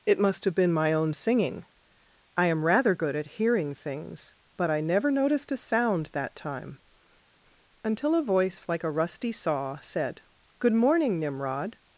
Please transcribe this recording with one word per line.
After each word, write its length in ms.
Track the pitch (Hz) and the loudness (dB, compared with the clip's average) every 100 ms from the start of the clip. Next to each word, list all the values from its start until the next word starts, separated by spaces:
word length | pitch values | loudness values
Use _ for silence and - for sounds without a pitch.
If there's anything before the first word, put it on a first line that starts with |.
It 140 | - 202 | 2 2
must 260 | 202 185 | 2 2
have 100 | 196 | -2
been 180 | 170 180 | 2 2
my 200 | 160 156 | 4 2
own 200 | 156 160 | 2 0
singing 540 | 151 - 247 147 - - _ _ _ _ _ _ - | 0 0 2 0 -4 -14 _ _ _ _ _ _ 2
I 80 | 180 | 2
am 180 | 160 | 2
rather 320 | 160 202 240 175 | 4 4 4 2
good 200 | 156 147 | 0 -2
at 100 | 151 | -6
hearing 480 | - 226 233 147 | -2 0 2 -2
things, 600 | 143 147 139 170 170 - _ _ - | -6 -8 -8 -8 -14 -16 _ _ -4
but 140 | 170 | 0
I 100 | 156 | 0
never 320 | 156 190 285 | 2 2 2
noticed 400 | 277 277 294 - | 2 2 0 -2
a 60 | 262 | -8
sound 520 | - 226 240 180 151 | -2 0 2 0 -2
that 220 | 147 135 - | -6 -6 -8
time, 440 | 151 135 135 139 _ _ _ _ _ _ _ _ _ _ | -8 -8 -10 -16 _ _ _ _ _ _ _ _ _ _
until 300 | 220 220 294 | -6 -2 0
a 80 | 330 | 0
voice 420 | 269 185 185 - - | 2 2 2 -4 -6
like 160 | 170 | -4
a 60 | 165 | -2
rusty 420 | 151 165 - 240 | 0 -2 -2 -6
saw 460 | - 170 143 135 143 | -4 -2 -2 -4 -8
said: 420 | - 170 135 - _ _ _ _ | -8 -4 -4 -6 _ _ _ _
"Good 140 | 240 | 2
morning, 480 | 226 247 330 285 170 | 4 4 4 2 0
Nimrod!" 560 | 151 135 135 135 185 - _ | -2 -4 -4 -4 -6 -10 _